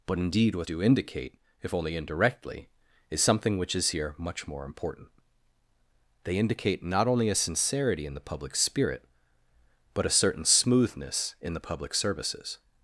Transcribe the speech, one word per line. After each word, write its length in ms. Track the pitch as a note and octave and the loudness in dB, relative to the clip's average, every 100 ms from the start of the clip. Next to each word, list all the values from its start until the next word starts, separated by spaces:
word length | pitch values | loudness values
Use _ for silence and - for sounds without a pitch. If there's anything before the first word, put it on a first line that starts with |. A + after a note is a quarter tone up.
But 120 | - F2+ | -2 -2
indeed 380 | F2+ G2 A2+ | 0 4 4
what 140 | F#2 | 2
do 200 | E2 E2 | -4 2
indicate, 520 | G#2 B2+ - - C2 _ _ _ | 4 4 2 -8 -8 _ _ _
if 100 | G2 | -4
only 220 | F2+ D#2+ E2 | -2 -2 -4
indirectly, 720 | D2+ D#2 A#2 - C2 C#2 - _ _ _ _ | -4 2 2 2 -12 -12 -14 _ _ _ _
is 120 | D#2 | 0
something 360 | - A2 A2+ G2 | 4 4 2 0
which 160 | F2+ | 0
is 160 | F#2 E2+ | 0 0
here 260 | E2 D2+ D2 | -2 -4 -6
much 280 | E2+ - - | -6 -6 -10
more 180 | C#2+ | -10
important. 440 | C#2 - E2 - - _ _ _ _ _ _ _ _ _ _ _ | -10 -6 -8 -8 -18 _ _ _ _ _ _ _ _ _ _ _
They 140 | - F#2 | -2 0
indicate 460 | A2 A#2+ G#2 F#2 | 0 2 0 0
not 240 | F2 F#2+ A#2 | 0 2 4
only 200 | B2 A2 | 4 2
a 60 | |
sincerity 720 | F#2+ - D#2+ - C3+ C3+ E2 D2 | 2 0 0 0 2 0 0 -4
in 80 | |
the 60 | C#2 | -8
public 340 | - D2+ C#2+ | -8 -8 -6
spirit, 500 | - - C#3 A2 B1+ _ _ _ _ _ _ _ _ _ | -2 0 0 0 -2 _ _ _ _ _ _ _ _ _
but 120 | - - | -2 2
a 40 | |
certain 340 | - A#2 - | 4 2 2
smoothness 880 | D#2 - B2 B2+ A#2 - C2+ - - - | 2 4 6 4 4 -2 -6 -4 -6 -6
in 140 | E2+ | -6
the 60 | E2 | -6
public 340 | - E2 C#2+ | -6 -8 -4
services. 640 | - G#2 D#2 - - - - _ _ | -2 -2 -2 -6 -8 -10 -14 _ _